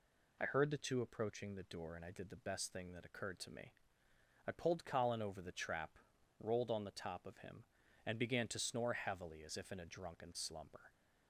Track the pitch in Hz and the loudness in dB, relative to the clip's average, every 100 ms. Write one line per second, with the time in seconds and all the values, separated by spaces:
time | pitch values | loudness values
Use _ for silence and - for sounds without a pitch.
0 | _ _ _ _ - 131 147 147 - 127 | _ _ _ _ 4 6 6 4 2 2
1 | 113 - 107 - 101 98 90 90 82 85 | 2 0 -2 -2 -6 -6 -6 -6 -6 -6
2 | 85 92 92 92 98 95 - 95 90 87 | -8 -8 -8 -6 -4 -2 -2 -4 -6 -8
3 | - - 104 87 - 71 - _ _ _ | -12 -6 -6 -4 -8 -10 -12 _ _ _
4 | _ - _ - - - 165 170 - 139 | _ -20 _ -6 -6 2 2 2 2 4
5 | 123 113 104 95 90 - - 82 80 - | 6 4 0 -2 -6 -4 -2 -2 -4 -10
6 | - _ _ _ 107 120 117 110 101 - | -20 _ _ _ 4 4 6 2 2 -4
7 | 101 90 95 - - 104 - _ - - | -4 -4 -6 -10 -12 -14 -16 _ -20 -8
8 | - 113 117 123 120 110 - 120 120 110 | -4 2 4 4 2 0 0 2 2 2
9 | - 92 87 78 78 - 92 95 85 - | 0 -2 -4 -8 -6 -6 -4 -6 -6 -6
10 | 90 85 85 - - 80 78 - - _ | -8 -8 -10 -6 -6 -6 -10 -14 -20 _
11 | _ _ | _ _